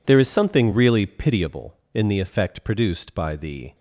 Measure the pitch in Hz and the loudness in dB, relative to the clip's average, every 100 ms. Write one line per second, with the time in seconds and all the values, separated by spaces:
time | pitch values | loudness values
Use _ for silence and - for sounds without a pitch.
0 | - 135 131 - 208 143 113 104 123 117 | 4 4 4 0 2 2 2 4 4 2
1 | 98 - 156 113 78 69 55 _ _ - | -2 -2 -2 0 -2 -6 -16 _ _ -2
2 | 104 101 95 - 90 - - 107 113 85 | 0 0 -2 -2 -4 -6 -6 -2 -2 -2
3 | - - 80 76 78 69 60 _ | -8 -6 -6 -6 -10 -12 -14 _